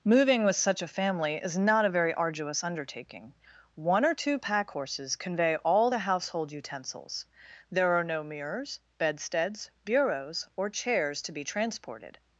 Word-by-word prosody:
Moving 250 +1 +6
with 195 -2 +4
such 195 -1 +3
a 175 - -5
family 175 -4 -1
is 185 +3 -4
not 215 +2 +5
a - - +4
very 170 -3 +2
arduous 155 -2 -2
undertaking. 140 -7 -8 0.4
One 175 - +2
or 325 +2 +4
two 285 -1 -1
pack 205 -3 0
horses 135 -2 -4
convey 170 -2 +1
all 210 +10 +4
the 245 -2 0
household 180 -5 -2
utensils. 140 -2 -8 0.5
There 180 -1 +3
are 175 0 +3
no 160 -2 -3
mirrors, 150 - -7 0.2
bedsteads, 165 +6 -2 0.2
bureaus, 205 - 0
or 195 +2 -2
chairs 205 -9 -1
to 175 - -7
be 145 -2 -8
transported. 220 +7 -5
175 Hz, 155 wpm, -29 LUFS, 155-210 Hz, 0.5 s, Moving